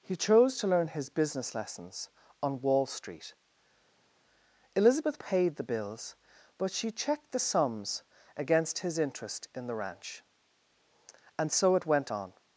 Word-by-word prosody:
He 185 - -5
chose 230 +8 +6
to 210 - -1
learn 175 -3 +3
his 145 -4 -6
business 150 -5 -1
lessons 95 -4 -8 0.3
on 140 -3 -2
Wall 135 0 +3
Street. - - -10 1.4
Elizabeth 290 +8 +4
paid 180 -5 +1
the - - -6
bills, 110 -2 -6 0.4
but 190 +1 -2
she 225 - -2
checked 295 +7 -3
the 255 - -2
sums 120 - 0 0.3
against 160 +2 +2
his 170 -3 -3
interest 135 -8 -4
in 125 -1 -9
the 120 - -4
ranch. 95 -5 -8 1.2
And 155 -2 -1
so 185 -1 +6
it 175 -3 +1
went 145 -4 +2
on. 95 -3 -6
155 Hz, 145 wpm, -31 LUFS, 125-190 Hz, 1.4 s, chose